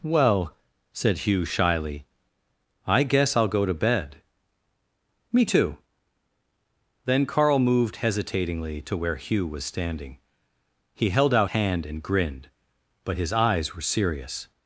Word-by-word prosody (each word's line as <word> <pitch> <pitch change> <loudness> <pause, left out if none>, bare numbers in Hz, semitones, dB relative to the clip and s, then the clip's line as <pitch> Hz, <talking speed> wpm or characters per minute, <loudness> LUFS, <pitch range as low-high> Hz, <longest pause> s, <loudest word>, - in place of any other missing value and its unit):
"Well," 125 - +2 0.4
said - - 0
Hugh 95 -4 +2
shyly, 80 -5 -1 0.8
"I 140 - +4
guess 140 -1 +3
I'll 115 -1 +4
go 100 0 0
to 85 -5 -3
bed." - - 0 1.1
"Me, 245 0 +5
too." - - +2 1.3
Then 130 +2 +2
Carl 150 0 +3
moved 125 -3 +2
hesitatingly 85 -8 -3
to 100 +6 -4
where 85 -1 -3
Hugh 105 -5 -2
was 75 -3 -7
standing. 75 -4 -6 0.8
He - - 0
held 140 -1 +4
out 105 -4 +3
hand 95 -6 -1
and 75 +1 -9
grinned, 75 -8 -2 0.5
but 95 -2 -4
his 90 +1 -3
eyes 110 -9 +1
were 80 - -12
serious. 80 -6 -2
95 Hz, 130 wpm, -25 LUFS, 80-120 Hz, 1.3 s, Me